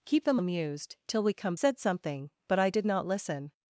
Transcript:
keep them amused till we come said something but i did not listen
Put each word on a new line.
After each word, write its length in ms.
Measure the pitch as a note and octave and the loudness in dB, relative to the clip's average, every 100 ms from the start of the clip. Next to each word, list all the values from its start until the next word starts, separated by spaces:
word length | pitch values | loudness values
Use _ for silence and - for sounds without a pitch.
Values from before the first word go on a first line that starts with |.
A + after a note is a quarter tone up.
keep 200 | - D4+ | 2 2
them 180 | D4 | 4
amused 600 | B3+ F3+ F3 D#3 D3 - - - | 2 0 -2 -2 -6 -12 -16 -4
till 160 | A3 | 0
we 100 | G#3 | 0
come 220 | G3+ G3 | 0 -4
said 260 | E3+ C#4 B3+ | 2 0 2
something 500 | G#3 F3+ D#3+ C#3 C#3+ _ - | -2 -2 -4 -6 -10 _ 0
but 120 | F#3+ | 2
i 100 | F#3+ | 2
did 160 | G#3+ G#3 | 2 0
not 200 | F#3+ E3+ | 0 0
listen 460 | G3 - C#3+ D3 _ _ | -4 -4 -6 -8 _ _